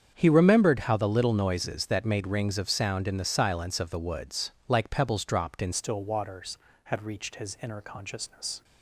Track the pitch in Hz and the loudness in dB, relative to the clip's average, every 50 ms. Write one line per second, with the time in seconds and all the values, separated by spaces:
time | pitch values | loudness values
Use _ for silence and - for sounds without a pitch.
0 | _ _ _ - - 165 151 160 175 185 214 233 208 175 135 - - - 113 101 | _ _ _ 4 4 8 8 10 10 10 8 8 8 6 4 2 2 0 2 2
1 | 110 104 104 120 123 120 113 101 98 95 90 87 - 87 - - - - 107 95 | 2 2 2 4 4 4 2 2 2 2 0 -2 -4 -6 -6 -8 -4 -2 -2 -2
2 | - 110 104 101 - 92 101 104 101 104 92 101 92 - - - 113 101 95 92 | 0 0 -2 -2 -2 -2 -2 0 0 -2 -2 -4 -4 -2 -2 0 0 0 0 -2
3 | 95 104 95 95 90 - - - 120 101 90 85 85 90 - - 90 82 - 85 | -2 -2 -4 -2 -4 -2 0 0 0 0 0 -2 -4 -6 -4 -6 -6 -4 -6 -6
4 | 82 87 82 67 - - - - - - _ _ _ - 123 113 113 - - - | -4 -4 -6 -6 -8 -8 -8 -8 -8 -8 _ _ _ 0 0 0 0 0 -2 -2
5 | 139 120 113 98 - - 113 95 85 80 - - - 90 87 - - - 113 101 | 0 0 -2 -4 -2 -2 -2 -2 -2 -4 -6 -6 -4 -4 -4 -4 -4 -4 -4 -4
6 | 98 101 110 107 101 95 95 92 - - - _ _ _ _ _ _ - - 107 | -4 -4 -4 -4 -4 -6 -10 -14 -12 -14 -14 _ _ _ _ _ _ -6 -6 -6
7 | 107 110 107 101 - - - - 113 98 - _ - 110 107 104 - - - - | -6 -10 -10 -10 -10 -12 -10 -10 -10 -10 -10 _ -10 -10 -10 -10 -12 -14 -14 -12
8 | 98 - - 110 - - - _ - - - - _ _ _ _ | -12 -12 -10 -10 -12 -12 -12 _ -10 -10 -10 -10 _ _ _ _